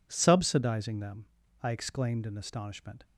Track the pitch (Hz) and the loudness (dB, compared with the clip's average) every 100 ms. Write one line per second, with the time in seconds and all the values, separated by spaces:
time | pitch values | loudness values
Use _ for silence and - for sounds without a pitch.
0 | _ - - 180 165 143 120 110 104 107 | _ 2 6 6 6 2 2 -2 -4 -6
1 | 101 101 107 _ _ _ 123 117 - - | -6 -10 -18 _ _ _ -4 -4 -6 -2
2 | 120 117 110 101 - 120 104 101 - - | 0 0 -2 -6 -8 -8 -8 -10 -14 -18
3 | - | -20